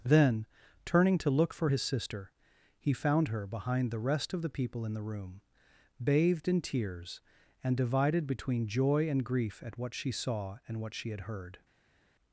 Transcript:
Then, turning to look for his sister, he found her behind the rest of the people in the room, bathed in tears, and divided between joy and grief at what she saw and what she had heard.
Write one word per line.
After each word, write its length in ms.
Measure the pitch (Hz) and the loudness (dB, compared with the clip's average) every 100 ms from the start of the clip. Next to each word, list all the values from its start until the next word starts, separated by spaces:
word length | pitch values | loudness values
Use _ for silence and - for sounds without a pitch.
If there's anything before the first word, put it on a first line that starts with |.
Then, 440 | 120 156 143 110 110 _ - _ | 6 6 8 4 -4 _ -20 _
turning 340 | - 175 185 185 | 2 6 6 4
to 100 | 151 | 2
look 240 | 135 165 | 4 2
for 160 | - 156 | 2 0
his 140 | 135 | 0
sister, 500 | - 123 - 104 95 _ _ _ _ _ | 0 -4 -4 -10 -10 _ _ _ _ _
he 140 | 147 | -2
found 340 | 131 147 151 156 | 0 2 2 2
her 180 | 110 98 | -2 -4
behind 460 | 107 123 127 123 | -6 -2 0 0
the 80 | 113 | -2
rest 320 | 120 147 - | -2 -2 -2
of 100 | 180 | -4
the 80 | 160 | -4
people 360 | - 123 120 110 | -4 -4 -4 -6
in 80 | |
the 80 | 107 | -6
room, 400 | 107 107 92 95 _ _ _ _ _ _ | -6 -8 -10 -14 _ _ _ _ _ _
bathed 460 | 120 143 170 170 - | 2 4 4 2 0
in 140 | 180 | 0
tears, 580 | - 131 101 87 87 - _ _ _ _ | 0 -2 -2 -6 -12 -16 _ _ _ _
and 140 | 131 127 | -2 0
divided 500 | 123 135 143 170 143 | 2 2 2 0 -2
between 420 | 127 - 120 110 | -4 -2 -2 0
joy 420 | 117 135 147 160 | 0 2 2 2
and 160 | 135 117 | 0 0
grief 360 | 127 110 - | 0 0 -4
at 160 | 120 117 | -12 -8
what 160 | 123 | -8
she 180 | - 135 | -4 -6
saw 460 | - - 110 98 101 - | -4 -4 -4 -4 -10 -8
and 120 | 113 | -6
what 140 | 110 | -6
she 160 | - 117 | -8 -8
had 120 | 104 | -8
heard. 380 | 98 104 90 95 _ _ _ _ _ _ _ | -8 -10 -10 -16 _ _ _ _ _ _ _